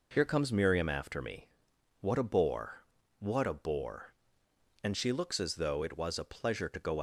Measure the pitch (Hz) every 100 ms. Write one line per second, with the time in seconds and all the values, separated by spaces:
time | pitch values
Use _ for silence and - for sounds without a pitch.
0 | _ - 147 151 139 104 98 90 80 69
1 | - 73 60 - - _ _ _ _ _
2 | 98 127 113 98 78 58 55 - _ _
3 | _ _ 101 127 131 73 80 73 62 52
4 | - _ _ _ _ _ _ _ 104 98
5 | 123 131 175 - 85 80 78 71 78 73
6 | 82 82 78 - 117 104 87 90 - 78